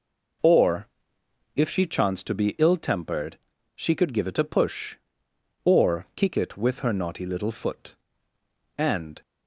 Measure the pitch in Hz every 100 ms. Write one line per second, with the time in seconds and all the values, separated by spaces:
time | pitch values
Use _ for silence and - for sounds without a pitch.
0 | _ _ _ _ 165 165 95 87 - _
1 | _ _ _ _ _ - 156 - 185 -
2 | 101 95 - 98 104 - 160 180 - 92
3 | 82 80 73 - _ _ _ - - 165
4 | 165 113 92 - 151 - 90 - - -
5 | _ _ _ _ _ _ - 180 98 85
6 | - - 196 120 90 - 117 127 127 101
7 | 87 - 90 87 104 - - - - _
8 | _ _ _ _ _ _ _ - 151 95
9 | 78 78 _ _